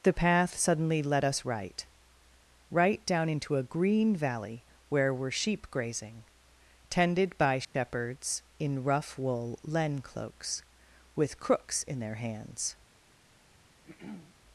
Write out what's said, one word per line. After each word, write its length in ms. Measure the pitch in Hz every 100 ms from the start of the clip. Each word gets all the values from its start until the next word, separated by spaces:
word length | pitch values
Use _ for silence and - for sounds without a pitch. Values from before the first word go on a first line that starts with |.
The 100 | 190
path 440 | 165 175 175 180 -
suddenly 460 | - 156 160 160
led 200 | 143 143
us 220 | 143 139
right 400 | 131 113 95 - - _ _ _ - - _ _ _
right 340 | 170 180 214
down 220 | - 175 160
into 300 | 151 - 143
a 60 |
green 520 | 131 165 190 214 220
valley, 480 | 190 143 120 104 117 - - _
where 240 | 143 135
were 160 | 127 131
sheep 400 | - 214 202 -
grazing, 540 | 139 117 117 107 113 - _ _ _ - - -
tended 480 | - 175 175 190 -
by 220 | 143 131
shepherds 840 | - 139 123 120 120 135 - - - _
in 240 | 151 139
rough 360 | 131 139 - -
wool 400 | 131 120 120 -
len 360 | 156 160 156 143
cloaks 640 | - 113 113 - - - - _ - - -
with 240 | - 147 -
crooks 440 | - - - -
in 160 | - 135
their 160 | 110
hands. 600 | 107 117 107 - - - - _ _ _ _ _ _ _ _ _ _ - - 190 196 156 _ -